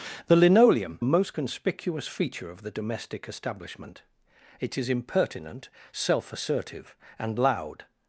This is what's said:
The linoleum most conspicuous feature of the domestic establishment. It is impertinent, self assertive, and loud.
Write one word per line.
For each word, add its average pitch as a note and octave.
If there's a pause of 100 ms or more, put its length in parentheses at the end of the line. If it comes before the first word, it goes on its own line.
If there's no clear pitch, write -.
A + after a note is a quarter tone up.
(260)
The E3+
linoleum F3
most E3+
conspicuous D#3
feature A#2+
of F2+
the G#2
domestic G#2+
establishment. - (580)
It C3
is B2
impertinent, A#2+ (240)
self -
assertive, - (220)
and A2
loud. F#2+ (240)